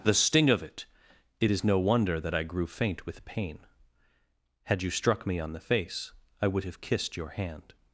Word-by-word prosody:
The 105 -1 +5
sting 150 +8 +7
of 120 -5 +5
it! - - -12 0.5
It 110 -2 +4
is 100 -2 +1
no 100 -3 +4
wonder 95 -4 +2
that 80 +1 -4
I 80 - +2
grew 85 +2 -3
faint 85 - -3
with - - -11
pain. - - -7 1.0
Had 95 -2 0
you 90 - -2
struck 115 +5 +1
me 90 -3 -1
on 80 -1 -5
the 80 - -9
face, 115 -8 -2 0.3
I 105 - +2
would 95 0 -1
have 90 -2 -10
kissed - - -2
your - - -7
hand. 85 -6 -8
95 Hz, 205 wpm, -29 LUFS, 85-105 Hz, 1.0 s, sting